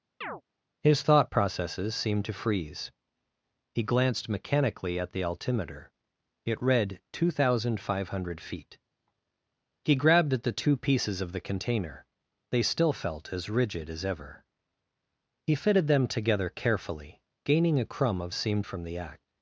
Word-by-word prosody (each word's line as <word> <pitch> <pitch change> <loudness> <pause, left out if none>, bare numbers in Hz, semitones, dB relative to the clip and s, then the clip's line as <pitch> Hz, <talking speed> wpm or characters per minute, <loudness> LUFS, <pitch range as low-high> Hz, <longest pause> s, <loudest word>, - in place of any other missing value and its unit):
His 150 -2 +5
thought 150 -1 +6
processes 95 +2 -1
seemed 105 -2 0
to 110 - -5
freeze. 95 -8 -3 0.8
He 115 - -1
glanced 125 +2 +1
mechanically 105 -5 -1
at 90 0 -4
the 95 -1 -3
altimeter. 90 +4 -4 0.5
It 115 -1 -2
read 115 -7 +2
two 170 +1 +1
thousand 120 -7 +1
five 100 -2 -3
hundred 90 -4 -5
feet. - - -12 1.0
He 150 - +5
grabbed 155 +1 +5
at 125 - 0
the 120 - -1
two 145 +3 +2
pieces 125 -8 0
of 90 0 -6
the 95 - -3
container. 95 - -4 0.4
They 120 -1 +2
still 165 -2 +3
felt 80 - -7
as 90 0 -5
rigid 105 -9 -1
as 80 +3 -7
ever. 95 -2 -6 1.0
He 155 - +2
fitted 190 +3 +3
them 140 -4 +4
together 105 -6 0
carefully, 75 -3 -3 0.2
gaining 155 +1 +4
a 120 - 0
crumb 115 -10 -1
of 85 0 -6
seemed 105 -2 0
from 95 -3 -8
the 85 +1 -7
act. 90 -3 -10
110 Hz, 150 wpm, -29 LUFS, 90-130 Hz, 1.0 s, thought